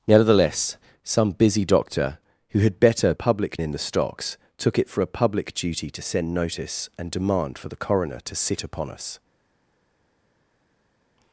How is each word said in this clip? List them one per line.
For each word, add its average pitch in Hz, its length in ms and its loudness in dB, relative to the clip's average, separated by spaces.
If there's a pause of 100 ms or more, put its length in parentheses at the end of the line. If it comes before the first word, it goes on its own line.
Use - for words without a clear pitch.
Nevertheless 107 680 6 (260)
some 107 280 0
busy 104 340 2
doctor 80 540 0 (300)
(who 104 100 0
had 104 200 2
better 113 340 4
public 104 480 -2
in 78 100 -4
the 73 80 -6
stocks) - 580 -6 (200)
took - 220 0
it - 100 -2
for - 120 -2
a 92 60 0
public 104 460 -2
duty 80 360 -6
to 87 120 -12
send 85 320 -4
notice - 640 -6
and 87 140 -8
demand 92 460 -2
for - 120 -12
the - 160 -10
Coroner 82 400 -2
to - 100 -12
sit - 260 -6
upon 78 280 -8
us. - 300 -14 (2250)